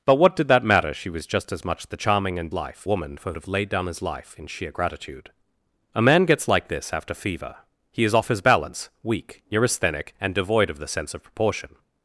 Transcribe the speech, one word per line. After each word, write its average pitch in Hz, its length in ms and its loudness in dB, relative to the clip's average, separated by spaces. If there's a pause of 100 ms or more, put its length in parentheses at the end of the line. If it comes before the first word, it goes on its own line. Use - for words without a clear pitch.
But 135 100 8
what 180 200 4
did 151 120 -2
that 127 160 6
matter, 85 320 4
she - 160 -10
was 82 160 -10
just - 240 -4
as 90 120 -8
much - 260 -6
the - 80 -10
charming 98 420 0
and 82 120 -8
life 80 340 -8
woman 85 320 -4
for 90 180 -10
have 82 140 -12
laid 98 200 -2
down 90 180 -2
his 85 140 -8
life 78 360 -8
in 78 100 -14
sheer 80 240 -10
gratitude. 85 600 -6 (640)
...A 117 80 0
man 156 240 6
gets 160 220 2
like 95 220 2
this - 240 -6
after 80 200 -6
fever. 76 440 -8 (340)
He 117 140 0
is 107 100 2
off 113 140 2
his 104 120 0
balance, 90 480 2 (140)
weak, 104 480 -6
neurasthenic, 98 720 0
and 98 120 -2
devoid 98 360 2
of 76 100 -6
the 73 80 -10
sense 76 260 -8
of 76 100 -14
proportion. - 520 -4 (300)